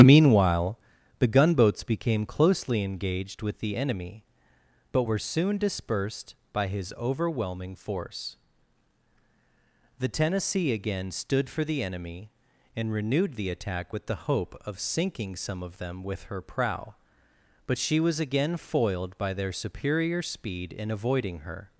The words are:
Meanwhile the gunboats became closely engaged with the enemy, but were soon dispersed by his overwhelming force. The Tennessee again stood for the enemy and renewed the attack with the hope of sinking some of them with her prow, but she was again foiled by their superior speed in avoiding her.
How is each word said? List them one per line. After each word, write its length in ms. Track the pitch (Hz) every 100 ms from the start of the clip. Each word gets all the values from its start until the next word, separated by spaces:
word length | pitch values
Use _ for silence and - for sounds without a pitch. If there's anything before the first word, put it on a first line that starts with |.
Meanwhile 760 | 131 151 151 107 92 85 90 113 _ _ _ _
the 80 | 120
gunboats 560 | 127 160 151 110 -
became 420 | - 110 127 110
closely 580 | 107 - 165 190 - 113
engaged 600 | 98 95 95 92 95 -
with 160 | 107 -
the 160 | 107
enemy, 480 | 101 139 98 90 107 _ _ _ _ _ _ _
but 120 | 131
were 160 | 117 107
soon 400 | - 160 185 208
dispersed 800 | 202 - - 107 101 - - - _
by 140 | 107 98
his 260 | 101 92 -
overwhelming 800 | 120 135 170 143 95 90 92
force. 640 | 92 - 95 - - - - _ _ _ _ _ _ _ _ _ _ _ _ _ _ _ _
The 100 | 123
Tennessee 640 | - 156 190 - 196 165
again 380 | 110 104 95 95
stood 400 | - - 135 131
for 140 | -
the 180 | 151 151
enemy 480 | 95 90 85 85 107 _ _ _ _ -
and 160 | 113
renewed 420 | 107 107 143 190
the 160 | 113 92
attack 460 | 87 - 90 90
with 140 | 104 -
the 160 | 101
hope 360 | - 131 90 -
of 120 | - 92
sinking 600 | - - 185 - 98 92
some 260 | - 92
of 140 | 90 87
them 260 | 90 90
with 200 | 95 95
her 180 | - 98
prow, 540 | - - 120 90 98 - _ _ _ _ _ _
but 120 | - 127
she 240 | - 156
was 180 | 165 156
again 380 | 143 139 147 170
foiled 600 | - 147 113 90 92 -
by 140 | 98
their 220 | 95 98
superior 680 | 87 104 - 143 160 165 175
speed 520 | - - 110 90 87
in 180 | - 107
avoiding 500 | 107 113 131 101 85
her. 280 | 82 85 98